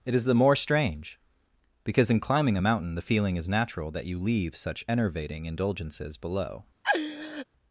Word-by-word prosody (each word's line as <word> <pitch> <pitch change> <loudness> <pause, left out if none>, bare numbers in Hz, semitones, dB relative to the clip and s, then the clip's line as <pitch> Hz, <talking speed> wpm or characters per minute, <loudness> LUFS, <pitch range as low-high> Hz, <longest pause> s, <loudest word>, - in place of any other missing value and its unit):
It 125 0 -2
is 125 -2 +5
the 130 - +4
more 130 +4 +7
strange, 140 - 0 0.6
because 125 -4 +4
in 115 -2 +4
climbing 135 -4 +2
a - - 0
mountain 95 -4 +1
the 85 - -5
feeling 100 -3 0
is 85 +2 -5
natural 105 -8 -1
that - - -7
you 90 0 -6
leave 100 -4 -1
such - - -3
enervating 80 -9 -2
indulgences 80 -4 -5
below. 90 +5 -6
100 Hz, 165 wpm, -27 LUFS, 80-120 Hz, 0.6 s, more